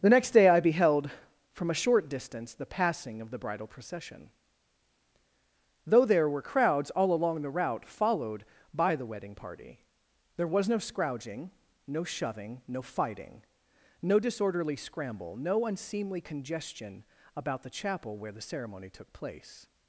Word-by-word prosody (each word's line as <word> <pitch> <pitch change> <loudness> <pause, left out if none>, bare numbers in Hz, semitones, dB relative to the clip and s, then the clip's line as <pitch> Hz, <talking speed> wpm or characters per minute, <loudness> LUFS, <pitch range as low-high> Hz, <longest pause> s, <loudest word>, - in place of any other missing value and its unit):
The 200 - +7
next 250 +1 +7
day 210 -5 +11
I 170 -1 +8
beheld 155 -4 +4 0.4
from 175 - -5
a 165 - 0
short 215 - +3
distance 120 -4 -9
the - - -9
passing 150 - -2
of 110 - -12
the 125 - -8
bridal 105 -1 -7
procession. 165 +10 -13 1.5
Though 240 +4 +8
there 170 -10 +5
were 145 -1 -2
crowds 145 - +2
all 190 -1 +2
along 165 -2 0
the 140 - -5
route 180 +4 -2
followed 120 - -1 0.3
by 160 +1 +2
the 130 -4 -8
wedding 100 -3 -11
party, 100 - -15 0.5
there 170 0 -1
was 200 +5 +1
no 230 - +3
scrouging, 150 - -5 0.3
no 155 +5 -4
shoving, 115 -3 -6
no 130 +1 -6
fighting, 125 - -6 0.6
no 200 +4 +4
disorderly 190 - -1
scramble, 110 - -9
no 195 - 0
unseemly 200 -3 -5
congestion 140 -9 -9 0.3
about 140 -3 -5
the 130 - -12
chapel 170 - -6
where 105 0 -10
the 110 - -17
ceremony 105 - -9
took 95 - -20
place. - - -13
155 Hz, 150 wpm, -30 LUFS, 120-190 Hz, 1.5 s, day